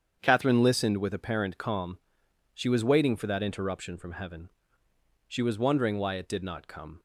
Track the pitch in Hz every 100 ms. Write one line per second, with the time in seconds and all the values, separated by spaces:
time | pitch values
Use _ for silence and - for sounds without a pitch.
0 | _ _ - 127 139 120 123 127 113 101
1 | 98 98 - 110 98 - - 101 90 95
2 | _ _ _ _ _ - 123 123 113 147
3 | 147 110 104 98 104 95 95 92 - 90
4 | 87 87 92 82 87 _ _ _ _ _
5 | _ _ _ - 120 104 127 147 117 104
6 | 98 95 90 98 92 80 - - 78 78